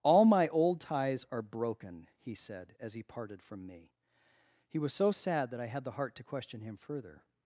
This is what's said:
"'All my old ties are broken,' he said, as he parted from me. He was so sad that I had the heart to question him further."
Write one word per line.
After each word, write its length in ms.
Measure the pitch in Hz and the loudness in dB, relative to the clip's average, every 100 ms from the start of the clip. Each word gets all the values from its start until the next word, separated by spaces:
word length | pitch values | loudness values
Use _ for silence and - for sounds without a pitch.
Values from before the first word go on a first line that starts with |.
"'All 220 | 143 180 | 8 8
my 220 | 220 196 160 | 10 8 6
old 340 | 160 170 170 | 4 2 0
ties 440 | - 143 135 131 - | -4 -2 0 -2 -4
are 100 | 120 | -8
broken,' 640 | 107 113 117 110 98 87 85 _ | -8 -4 -4 -4 -10 -14 -18 _
he 160 | - | -12
said, 420 | 107 - 98 90 _ | -12 -12 -14 -16 _
as 140 | 113 | -14
he 100 | 110 | -12
parted 380 | 107 - 107 98 | -14 -12 -12 -14
from 240 | _ 101 92 | _ -14 -14
me. 240 | 87 82 _ _ _ _ _ _ _ _ | -16 -20 _ _ _ _ _ _ _ _
He 120 | 160 | -4
was 140 | 147 | -4
so 180 | - 202 | 2 0
sad 400 | 202 185 160 123 | 2 -2 -2 -2
that 80 | 120 | -6
I 80 | 117 | -6
had 160 | 135 | -6
the 80 | 131 | -8
heart 240 | 123 131 | -6 -6
to 80 | - | -8
question 380 | - 139 - 113 | -10 -10 -10 -14
him 160 | 110 101 | -12 -14
further." 460 | - 147 98 73 _ _ | -10 -10 -12 -20 _ _